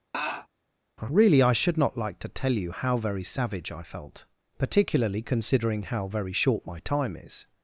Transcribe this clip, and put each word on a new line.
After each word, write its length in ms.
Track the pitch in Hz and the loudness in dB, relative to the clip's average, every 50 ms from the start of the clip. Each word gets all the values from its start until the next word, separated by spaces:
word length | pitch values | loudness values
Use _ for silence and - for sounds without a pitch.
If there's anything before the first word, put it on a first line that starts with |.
| _ _ - - 147 160 - - - _ _ _ _ _ _ _ _ _ _ - | _ _ -8 -6 -6 -6 -8 -8 -12 _ _ _ _ _ _ _ _ _ _ -10
really 400 | 117 113 143 190 226 214 160 131 | -8 0 4 6 6 8 8 6
I 120 | 127 123 123 | 6 6 4
should 240 | - - 180 165 | 4 2 2 2
not 200 | - 143 - - | 2 2 2 0
like 220 | 113 110 107 87 _ | -2 -4 -4 -6 _
to 80 | - 101 | -12 -10
tell 240 | - - - 131 127 | -6 -2 0 0 0
you 180 | 107 90 85 | 0 -2 -4
how 280 | 87 - - 127 127 | -6 -4 -2 0 0
very 260 | 120 107 107 101 95 92 | 0 0 -2 -4 -2 -2
savage 480 | - - 135 123 107 104 90 76 - | -2 0 0 -2 -2 -4 -6 -6 -8
I 120 | 82 80 | -10 -10
felt, 440 | 87 - - 92 76 71 _ - - _ _ _ _ _ _ _ | -12 -10 -12 -12 -12 -12 _ -20 -20 _ _ _ _ _ _ _
particularly 640 | 143 - - 202 202 - - 135 117 104 95 107 | -2 2 4 2 2 4 2 0 2 0 -2 -4
considering 640 | 117 - 131 117 117 - 135 120 113 113 110 107 98 | -2 -2 0 0 2 2 2 2 2 0 -2 -4 -4
how 240 | - 123 107 98 | -4 -4 -4 -4
very 260 | 95 101 110 98 92 92 | -4 -4 -4 -4 -2 -2
short 320 | - - 135 117 101 _ | 0 2 2 2 0 _
my 140 | - 87 82 | -8 -12 -8
time 380 | _ - 147 147 139 110 85 | _ -2 -2 0 -2 -4 -6
is.' 300 | 69 - - - - - _ _ _ | -10 -10 -10 -10 -10 -10 _ _ _